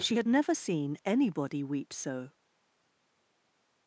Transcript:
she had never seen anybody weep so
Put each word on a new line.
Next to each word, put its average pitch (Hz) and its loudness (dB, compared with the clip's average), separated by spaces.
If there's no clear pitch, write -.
she - 0
had 233 2
never 285 4
seen 151 0
anybody 170 0
weep 139 -4
so 131 -8